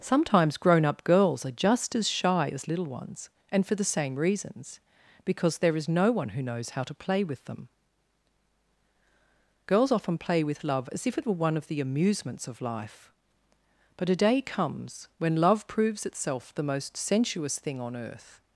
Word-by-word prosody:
Sometimes 215 - +4
grown 170 -3 +6
up 145 -1 0
girls 180 -3 +4
are 135 - -5
just 205 - +2
as 220 -5 +1
shy 180 -4 +2
as 140 +3 -9
little 170 +2 -3
ones 180 +9 -11 0.2
and 195 -1 +2
for 215 - 0
the 205 - -2
same 150 -8 -1
reasons 185 +8 -3 0.5
because 170 -4 0
there 170 -3 +3
is 155 -1 -4
no 180 +7 +4
one 210 -6 -2
who 140 - -6
knows 120 -2 -6
how 130 - -4
to 150 +4 -8
play 190 +6 -1
with 140 - -8
them. - - -13 2.0
Girls 235 +8 +4
often 185 -7 +1
play 165 -1 0
with 150 -1 -5
love 135 -4 -2
as - - -7
if 255 +4 -1
it 315 - -9
were 210 - +2
one 165 -3 0
of 155 -1 -5
the 155 -2 -4
amusements 145 - -1
of 130 -1 -11
life; 110 -3 -9 0.8
but 180 - -4
a 185 - +5
day 215 +8 +4
comes 155 - -5
when 165 0 +1
love 180 +7 +4
proves 220 -2 -1
itself 145 -9 -5
the 160 - -3
most 140 -1 -4
sensuous 200 - 0
thing 145 -4 -7
on 120 0 -7
earth. 120 -2 -13
165 Hz, 185 wpm, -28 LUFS, 140-200 Hz, 2.0 s, grown